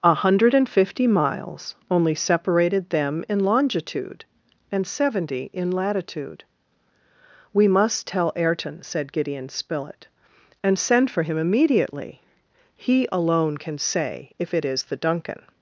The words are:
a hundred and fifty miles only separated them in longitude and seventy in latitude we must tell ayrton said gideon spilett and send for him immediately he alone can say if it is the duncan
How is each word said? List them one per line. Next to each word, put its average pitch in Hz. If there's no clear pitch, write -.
a 170
hundred 196
and 269
fifty 190
miles 156
only 165
separated 175
them 151
in 202
longitude 196
and 196
seventy 170
in 180
latitude 185
we 208
must 202
tell 175
ayrton 165
said 143
gideon 139
spilett -
and 196
send 247
for 165
him 160
immediately 190
he 254
alone 165
can 151
say 135
if -
it 160
is 135
the -
duncan 165